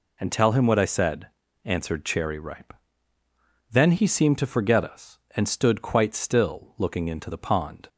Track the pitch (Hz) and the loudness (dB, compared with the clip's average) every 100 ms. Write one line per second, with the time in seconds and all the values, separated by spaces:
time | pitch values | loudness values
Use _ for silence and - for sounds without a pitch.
0 | _ _ 95 - 110 120 120 104 95 - | _ _ -6 2 2 4 4 4 2 0
1 | 85 76 - _ _ _ 95 87 - 80 | -2 -2 -14 _ _ _ -6 -6 -4 -6
2 | - 92 78 78 78 71 - - _ _ | -4 -4 -4 -6 -10 -14 -18 -20 _ _
3 | _ _ _ _ _ _ _ 127 165 170 | _ _ _ _ _ _ _ 4 4 4
4 | 202 - 151 139 - 120 104 110 85 - | 0 2 2 2 0 -2 2 2 0 -14
5 | - - _ - 101 - 123 110 - 117 | -20 -20 _ -4 -2 0 0 0 0 0
6 | 107 - - 120 95 - - - 92 90 | 0 -4 0 0 0 -6 -16 -6 -4 -2
7 | 82 80 - - - 101 73 - - | -6 -6 -10 -12 -2 -2 -2 -14 -20